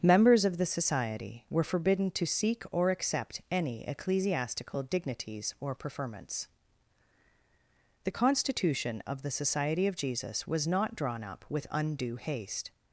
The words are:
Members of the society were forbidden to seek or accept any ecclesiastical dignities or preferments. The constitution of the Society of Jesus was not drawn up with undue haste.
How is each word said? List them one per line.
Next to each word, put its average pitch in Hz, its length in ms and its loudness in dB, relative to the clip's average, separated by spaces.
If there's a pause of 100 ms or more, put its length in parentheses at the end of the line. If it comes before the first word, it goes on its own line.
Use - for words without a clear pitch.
Members 202 420 8
of 180 120 2
the 180 80 2
society 113 840 -2
were 156 140 2
forbidden 185 480 2
to 170 140 -2
seek - 440 0
or 180 180 2
accept - 520 -2 (100)
any 151 340 -2
ecclesiastical 143 1000 -2
dignities 120 760 -4
or 139 160 -4
preferments. - 720 -8 (1600)
The 190 80 0
constitution 180 960 0
of 135 140 -6
the 143 80 -4
Society 151 580 0
of 180 80 -4
Jesus 117 500 -4
was 156 220 0
not 190 260 0
drawn 117 300 -4
up 98 240 -10
with 139 240 -2
undue 147 420 -2
haste. 123 560 -6 (220)